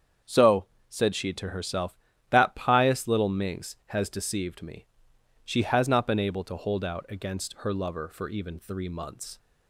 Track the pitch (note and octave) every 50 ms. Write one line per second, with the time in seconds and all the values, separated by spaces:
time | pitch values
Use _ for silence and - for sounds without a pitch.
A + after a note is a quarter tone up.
0 | _ _ _ _ _ - - C3 B2 A2+ G#2 F#2+ F#2 _ _ _ _ _ - -
1 | A#2 G#2+ F#2+ - - G2 F2+ - - F2+ F2+ F#2 F2 - - F#2+ F2+ F2+ _ _
2 | _ _ _ _ _ _ - B2 - - _ - - - B2 B2 B2+ C3 C3 -
3 | - A#2 A2+ A2 G#2+ G2 F#2+ G2 G2 F#2 F2+ F2+ F#2 - - _ _ _ - G#2+
4 | G2+ - - G2+ - - - G2+ F#2 F2+ F2 - D#2+ D#2+ - - - _ _ _
5 | _ _ _ _ _ _ _ _ _ - - A#2+ A2 - - B2 B2+ C3 C3 A#2+
6 | A#2 - A2 G#2+ G2+ G2 F2+ F#2+ F2+ - F#2 F#2 - G#2 G2+ G2 G2 F2+ E2+ E2+
7 | - - G#2 F#2+ - F#2+ F#2+ G2 - - - - - G#2 G2+ F#2+ F#2+ F2+ E2+ E2
8 | D#2 E2 - - G2+ D2 G2 G#2 F2+ F2 E2 E2 - - F#2+ F#2+ F#2 F2 E2+ E2
9 | D#2 D2 C2+ - - - - _ _ _ _ _ _